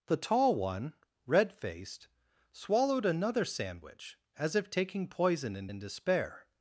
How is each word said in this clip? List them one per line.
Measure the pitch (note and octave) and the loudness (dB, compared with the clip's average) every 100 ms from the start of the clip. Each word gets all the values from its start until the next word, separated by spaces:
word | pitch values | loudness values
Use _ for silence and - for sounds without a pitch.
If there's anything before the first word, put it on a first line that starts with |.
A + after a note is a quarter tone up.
| - | 0
The | D#3 | -2
tall | - A#3 C4+ | 2 4 4
one, | C#3+ F#2+ F#2+ C#3+ - _ _ | 4 0 -2 -6 -10 _ _
red | - E3 G#3+ | 2 4 4
faced, | - G2+ E2+ G2 - - _ _ _ _ | -4 -8 -8 -12 -14 -18 _ _ _ _
swallowed | - - G#3+ C#4 C4 | -18 0 2 4 2
another | G#3 E3 G#3 A#3 | 2 0 0 0
sandwich | F3+ - G2 F2 D2+ - - - _ - | -2 -2 -6 -6 -14 -16 -20 -20 _ -4
as | D#3 | 0
if | G#3 G3+ | 0 0
taking | F#3 F#3 G3 F#3 | -2 0 -2 -6
poison | - F3+ E3 B2+ | 0 2 2 -2
in | G2 F#2+ | -6 -6
in | G2 | -8
despair. | G2+ - - F3+ E2+ - _ _ | -10 -6 0 0 0 -8 _ _